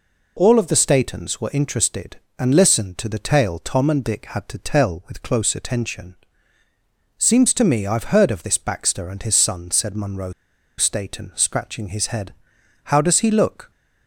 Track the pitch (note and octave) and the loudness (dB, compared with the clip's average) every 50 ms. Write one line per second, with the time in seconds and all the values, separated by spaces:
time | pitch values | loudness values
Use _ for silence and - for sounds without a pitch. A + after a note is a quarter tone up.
0 | _ _ _ _ _ _ _ - F3 G#3+ A#3+ A#3 F#3+ - E3 - - - D3 C3+ | _ _ _ _ _ _ _ 4 6 6 6 6 4 2 0 0 4 4 4 2
1 | A#2+ - - F#2+ - - - - - G#2+ - C#3 D3 - - A#2 - - - G2 | 2 0 -6 -10 -8 -8 -6 -6 -6 -4 -2 -2 -2 -2 -2 -2 -2 -2 -4 -8
2 | F2+ - - - _ _ _ - B2+ B2+ C3+ E3 F#3+ - - - G2+ F#2+ F2+ - | -12 -12 -18 -20 _ _ _ -2 0 4 6 6 6 6 4 2 -2 -6 -8 -8
3 | - A2 G#2 G#2 _ - D3+ D3 A#2+ F#2+ E2+ E2+ _ - - C3 C3 D3+ D#3 C#3+ | -6 -6 -6 -6 _ 0 2 2 2 0 -2 -6 _ -2 0 0 2 2 0 0
4 | B2 A#2+ G#2+ - - - - G#2 - - - G2+ _ - - D3 C3 G2 E2+ D#2+ | 0 -2 -4 -4 -8 -8 -8 -8 -8 -8 -14 -10 _ 0 2 2 2 2 0 -8
5 | - - - - - - C3+ A#2 G#2+ - - - - - B2+ A#2+ A#2 - - - | -10 -14 -14 -12 -4 -2 -2 0 0 -2 -4 -4 -6 -4 -2 -2 -2 -4 -6 -12
6 | F#2+ F2+ F#2 _ _ _ _ _ _ _ _ _ _ _ _ _ _ _ _ _ | -14 -18 -20 _ _ _ _ _ _ _ _ _ _ _ _ _ _ _ _ _
7 | _ _ _ _ - - A3 B3+ C4 - - - B3 F#3 B2 G#2+ G2 F#2+ A2 A#2 | _ _ _ _ 0 4 6 6 4 4 4 2 4 4 4 2 0 -2 -2 -2
8 | - - - G#3+ G#3 C#3 G#2+ F2+ - G#2 - - _ G#2 G2 - - - - - | -2 2 4 6 6 4 2 -4 -4 -6 -6 -4 _ -6 -6 -2 -4 -4 -4 -4
9 | F2+ F2 G2 G2 - A2+ - - - - G2 F2 F2 F2 - - - G#2+ F#2+ G#2+ | -8 -8 -10 -8 -4 -2 0 0 0 0 -2 -8 -8 -4 -4 -2 -2 -2 -6 -6
10 | G#2 G2+ G2 F#2+ F#2+ F#2 F#2 _ _ _ _ _ _ _ _ - - - - G#2+ | -6 -6 -6 -6 -8 -8 -10 _ _ _ _ _ _ _ _ -4 -2 -2 -2 -4
11 | G2+ F#2 - - G2 F#2+ - - - - - B2 - _ - - G#2+ F2 F2+ G#2+ | -8 -8 -12 -14 -14 -14 -4 -4 -4 -2 -2 -6 -6 _ -10 -10 -8 -8 -6 -6
12 | - - - A2 G2 - - _ _ _ _ _ _ _ _ _ _ - C#3+ D3 | -6 -4 -4 -6 -6 -8 -12 _ _ _ _ _ _ _ _ _ _ 0 2 2
13 | D3+ F3 E3 - - A3 G#3+ G#3+ F3 - _ - - _ _ _ _ _ _ _ | 4 2 2 2 2 2 4 2 2 0 _ -10 -20 _ _ _ _ _ _ _
14 | _ | _